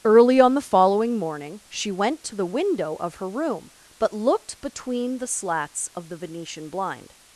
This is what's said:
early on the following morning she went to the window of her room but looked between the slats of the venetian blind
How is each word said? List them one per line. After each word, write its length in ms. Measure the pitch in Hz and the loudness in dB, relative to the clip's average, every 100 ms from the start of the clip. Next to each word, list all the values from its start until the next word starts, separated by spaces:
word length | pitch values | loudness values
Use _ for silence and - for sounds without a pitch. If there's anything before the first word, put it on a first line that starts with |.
early 360 | 220 226 240 262 | 8 8 8 8
on 160 | 254 | 6
the 60 | 269 | 4
following 580 | - 190 185 202 233 233 | 2 4 6 4 0 -2
morning 420 | 160 151 147 202 - | -4 -8 -12 -16 -14
she 220 | - 208 | -8 -6
went 320 | 185 208 320 | -2 -2 -2
to 120 | - | -8
the 100 | 208 | -6
window 520 | 175 226 392 262 151 156 | -4 -2 -2 -2 -6 -6
of 160 | 170 | -8
her 140 | - 190 | -8 -10
room 420 | 220 320 185 - _ _ _ | -6 -4 -6 -10 _ _ _
but 140 | 220 | -4
looked 460 | 214 226 339 - - | 0 0 0 -4 -12
between 600 | 277 - - 247 247 254 | -12 -12 -6 -4 -4 -6
the 80 | 254 | -6
slats 640 | - 190 165 143 - - | -6 -4 -4 -6 -8 -10
of 160 | - 165 | -10 -14
the 80 | 170 | -12
venetian 520 | 165 165 165 - 156 | -12 -12 -12 -14 -10
blind 440 | 185 185 131 - _ _ | -8 -8 -8 -16 _ _